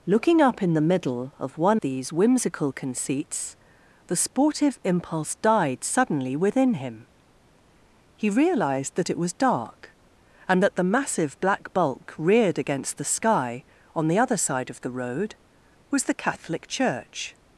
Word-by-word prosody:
Looking 305 - +5
up 250 -7 +4
in 175 -3 +2
the 155 -1 +3
middle 140 -8 -1
of 135 +3 -9
one 205 +6 +4
these 130 -2 -4
whimsical 195 - +2
conceits, 135 +2 -5 0.5
the 180 - -3
sportive 285 - +2
impulse 170 -4 -2
died 215 - +2
suddenly 145 - 0
within 235 - +2
him. 120 -3 -11 1.1
He 215 -2 0
realized 200 - +1
that 185 -3 -1
it - - -3
was 175 +1 -2
dark, 260 -2 -1 0.5
and 185 0 +4
that 200 - +3
the 185 -1 +1
massive 210 - 0
black 195 +2 0
bulk 165 -10 -1
reared 185 +1 +4
against 145 -1 -3
the 145 - -8
sky 140 - +1 0.3
on 160 -1 0
the 170 +6 +2
other 245 -2 +3
side 130 -6 0
of - - -13
the 130 - -7
road 125 - -5 0.5
was 280 -4 +2
the 300 - -1
Catholic - - -5
church. - - -3
180 Hz, 150 wpm, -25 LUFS, 140-225 Hz, 1.1 s, Looking